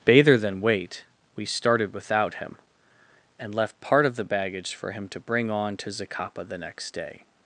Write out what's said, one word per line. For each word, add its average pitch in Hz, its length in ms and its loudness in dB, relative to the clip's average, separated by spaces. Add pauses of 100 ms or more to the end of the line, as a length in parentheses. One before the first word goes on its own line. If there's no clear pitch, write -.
Bather 135 340 8
than 98 240 -2
wait, 98 420 0 (320)
we 107 100 -8
started 110 480 0
without 101 420 0
him, - 200 -12 (840)
and 107 140 -10
left 107 280 -2
part 147 240 4
of 123 100 0
the 117 80 -4
baggage 95 560 -4
for 98 120 -6
him 101 180 -8
to - 100 -12
bring 117 320 -2
on 104 260 -2
to - 120 -10
Zacapa 95 580 -10
the 95 100 -10
next 82 340 -12
day. 78 340 -10 (200)